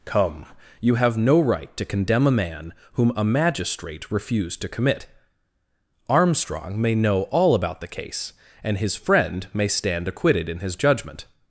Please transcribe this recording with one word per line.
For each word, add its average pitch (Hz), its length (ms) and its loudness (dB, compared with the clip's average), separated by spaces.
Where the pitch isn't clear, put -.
"Come 80 400 0
you 117 160 4
have 117 220 2
no 127 220 4
right 120 380 -2
to 104 80 -4
condemn 113 420 2
a 139 40 6
man 82 420 -2
whom 120 220 4
a 107 80 0
magistrate 107 880 -2
refused 101 500 -2
to 90 60 -8
commit. - 400 -2
Armstrong 110 720 0
may 113 140 2
know 104 280 2
all 160 320 4
about 85 260 -2
the 87 60 -10
case, - 460 -10
and 107 140 -2
his 98 180 -2
friend 95 580 0
may 104 140 0
stand 87 400 -2
acquitted 92 420 0
in 85 100 -8
his 92 160 -6
judgment." 131 500 -2